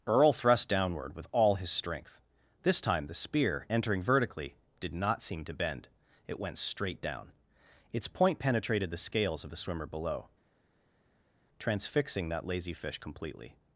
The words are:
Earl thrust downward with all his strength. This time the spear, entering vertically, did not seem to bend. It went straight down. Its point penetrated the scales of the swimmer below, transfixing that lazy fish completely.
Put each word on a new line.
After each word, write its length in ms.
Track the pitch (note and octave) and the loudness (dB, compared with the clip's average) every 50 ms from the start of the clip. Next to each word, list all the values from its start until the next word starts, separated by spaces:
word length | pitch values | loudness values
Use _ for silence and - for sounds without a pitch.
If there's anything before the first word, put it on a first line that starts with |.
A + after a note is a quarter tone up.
| _ | _
Earl 260 | - A2 B2+ D3 D#3 C3+ | 4 6 8 8 8 6
thrust 340 | - - B2 A#2+ A#2 - | 6 6 6 6 6 4
downward 480 | - G2+ F#2+ F#2+ F#2 F2 D2+ C2 C#2 - | 2 2 2 2 2 0 -4 -6 -8 -8
with 120 | D#2+ D#2 - | -10 -10 -2
all 240 | - A#2+ A2 G#2 G2+ | 2 6 6 6 6
his 140 | F#2 F#2 E2+ | 4 0 -2
strength. 500 | - - - F2 E2 C#2+ - - - - _ _ _ _ _ _ _ _ - | -2 -2 -2 -4 -6 -6 -8 -16 -20 -20 _ _ _ _ _ _ _ _ 0
This 180 | F3+ F#3 - | 2 2 2
time 260 | - - F2+ D#2+ C#2+ | 2 2 0 0 -2
the 60 | C#2+ - | -2 -2
spear, 540 | - - - - D3+ C#3 G2 D2+ C#2 - - | -2 -2 0 0 2 2 2 0 -2 -2 0
entering 320 | A2+ A#2 G#2+ A2+ G2+ F#2 | 0 0 2 2 0 0
vertically, 540 | F2+ A2+ C3 C#3 A#2+ - - D#2+ D2 C2 - _ _ _ _ _ | 2 2 2 2 2 0 -4 -8 -8 -8 -10 _ _ _ _ _
did 140 | - E2+ | -8 -6
not 300 | E2 E2+ G2 G#2 A2+ - | -4 -2 0 0 0 0
seem 200 | - - F2+ D#2+ E2 | -2 -4 -4 -6 -6
to 80 | - | -8
bend. 360 | D#2 - F2 D#2+ C#2+ B1 - - _ _ _ _ _ _ _ | -4 -4 -4 -4 -4 -6 -12 -18 _ _ _ _ _ _ _
It 120 | - F2+ - | -10 -8 -6
went 180 | G2+ F2 - | -6 -6 -4
straight 440 | - - - - - G#2 F#2+ E2+ - | -4 -4 -4 -2 -2 -4 -4 -4 -4
down. 320 | - D#2 C#2 A1 G1+ - - _ _ _ _ _ _ - - - _ _ | -6 -6 -6 -6 -12 -16 -20 _ _ _ _ _ _ -20 -20 -20 _ _
Its 160 | - - - | -6 -4 -4
point 320 | - - - F#3 F#3+ D#3+ - | -6 0 2 2 2 2 2
penetrated 520 | - C#3 B2 A2 - - A2+ G#2 G2 E2+ | 0 2 2 2 0 0 0 0 0 -2
the 60 | E2+ | -2
scales 460 | E2+ - - - A2 G#2+ F#2 D#2+ D#2+ | -2 -2 0 2 2 0 2 0 -4
of 80 | - D2+ | -6 -8
the 60 | - | -6
swimmer 300 | - - - F2 E2 D2+ | -6 -4 -4 -4 -4 -6
below, 420 | D2+ D#2 D#2+ D#2+ E2 D2+ B1+ - - _ _ _ _ _ _ _ _ _ _ _ _ _ _ _ _ _ _ _ _ _ _ _ _ _ _ | -6 -6 -4 -4 -4 -4 -6 -8 -14 _ _ _ _ _ _ _ _ _ _ _ _ _ _ _ _ _ _ _ _ _ _ _ _ _ _
transfixing 680 | - A#2 G#2+ G2 - - - D3 C#3 - - G2+ F2 E2 | -2 0 0 0 -2 0 0 0 0 2 0 0 0 -2
that 160 | E2 D#2+ - | -4 -4 -4
lazy 280 | F2 F2+ F2+ E2+ F2 E2 | -4 -4 -2 -2 -4 -8
fish 240 | - - D#2 - | -6 -6 -8 -8
completely. 580 | - - D#2 D2 - E2+ D#2 - G1+ A1+ A#1 - _ _ _ _ | -8 -10 -12 -10 -8 -10 -10 -10 -10 -16 -18 -18 _ _ _ _